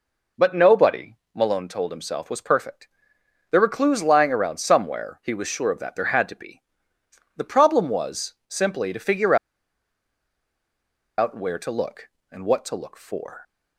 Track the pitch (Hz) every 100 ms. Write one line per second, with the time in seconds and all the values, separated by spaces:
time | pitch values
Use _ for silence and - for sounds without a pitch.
0 | _ _ _ - 180 175 180 220 127 62
1 | 98 _ _ 113 110 98 90 107 87 82
2 | - 76 - 120 - 131 - - - _
3 | _ _ _ _ _ 175 220 - 285 254
4 | 156 151 147 123 92 78 - 147 85 60
5 | 53 - - 107 101 - 120 87 65 -
6 | 95 127 101 - - - _ _ _ _
7 | _ _ _ - 147 254 311 311 151 98
8 | 67 - - _ _ - 190 190 95 92
9 | - 196 208 131 _ _ _ _ _ _
10 | _ _ _ _ _ _ _ _ _ _
11 | _ - 117 113 92 85 - 117 - -
12 | - _ _ 95 95 123 - 101 73 -
13 | - 95 - - - _ _